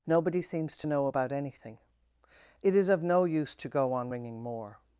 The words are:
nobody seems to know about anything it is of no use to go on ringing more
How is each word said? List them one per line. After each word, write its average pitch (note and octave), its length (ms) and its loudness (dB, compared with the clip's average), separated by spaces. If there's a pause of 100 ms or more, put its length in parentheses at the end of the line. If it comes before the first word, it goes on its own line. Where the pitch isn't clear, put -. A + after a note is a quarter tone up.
nobody E3 340 2
seems D#3+ 360 -4
to - 100 -4
know C#3+ 220 2
about C3 260 0
anything C#3 460 -8 (840)
it F#3+ 140 2
is G3 120 4
of F#3 140 4
no F3 220 4
use D#3 320 0
to - 120 -8
go C3 260 0
on B2 180 -4
ringing A#2 320 -8
more A2+ 380 -10 (200)